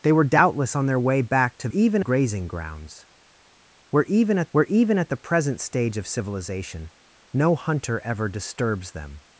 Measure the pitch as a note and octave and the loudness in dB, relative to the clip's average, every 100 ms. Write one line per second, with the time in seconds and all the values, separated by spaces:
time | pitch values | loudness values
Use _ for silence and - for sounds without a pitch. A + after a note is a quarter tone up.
0 | D3+ D#3 C#3+ D3+ E3+ C#3 C3 C#3+ C3+ C3 | 6 4 6 6 4 2 -2 -2 0 2
1 | B2 C3+ A#2+ C3 B2 - A#2+ D#3 A3+ G#3 | 2 0 2 2 0 -2 -4 2 2 2
2 | F#3 B2+ C3 G2+ F2 F2 D#2 D#2 D#2 - | 2 2 2 -2 -6 -8 -8 -12 -14 -18
3 | - _ _ _ _ _ _ _ _ D3 | -20 _ _ _ _ _ _ _ _ 0
4 | - G3+ A3 G3 D#3+ D3+ C#3+ G#3+ A3 G3+ | 2 2 2 0 2 2 4 2 4 2
5 | E3+ C3 - E3+ C#3+ B2 - C3 A#2 G#2+ | 0 -6 0 0 0 -4 -4 -2 -2 -2
6 | F#2+ - G2+ G2 F2+ F#2+ F#2+ E2 D#2+ _ | -6 -6 -4 -6 -6 -8 -8 -12 -14 _
7 | _ _ _ C3 D#3+ D#3+ - D3+ - A2+ | _ _ _ 0 2 0 -2 -4 -4 -6
8 | - G#2+ G#2+ G2 - - A#2 G2+ F2+ E2 | -4 -4 -4 -6 -10 -4 -2 -2 -6 -12
9 | D2 C#2+ _ | -12 -16 _